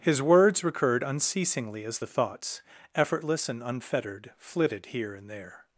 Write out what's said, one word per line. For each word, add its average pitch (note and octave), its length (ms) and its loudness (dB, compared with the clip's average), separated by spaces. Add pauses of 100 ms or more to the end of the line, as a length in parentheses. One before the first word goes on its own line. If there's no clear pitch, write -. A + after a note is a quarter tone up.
His D3 180 2
words F3+ 440 8
recurred C#3 400 2
unceasingly C3+ 800 -4
as A2+ 160 -8
the A2+ 100 -8
thoughts, - 560 -4 (320)
effortless D#3 540 0
and A#2+ 120 -6
unfettered, A#2+ 760 -6
flitted D3 480 -2
here A2 260 -6
and G2+ 160 -16
there. G2+ 360 -16 (120)